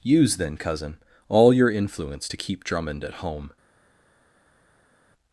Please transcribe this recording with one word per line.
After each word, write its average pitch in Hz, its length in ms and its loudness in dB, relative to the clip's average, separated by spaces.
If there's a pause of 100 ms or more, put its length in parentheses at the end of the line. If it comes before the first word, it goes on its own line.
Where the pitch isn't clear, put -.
"Use 131 340 4
then, 78 200 -6
cousin, 76 400 -8 (320)
all 120 240 8
your 123 160 4
influence 90 580 -6
to - 100 -10
keep - 260 -10
Drummond 76 400 -6
at - 120 -12
home. 73 360 -10 (1800)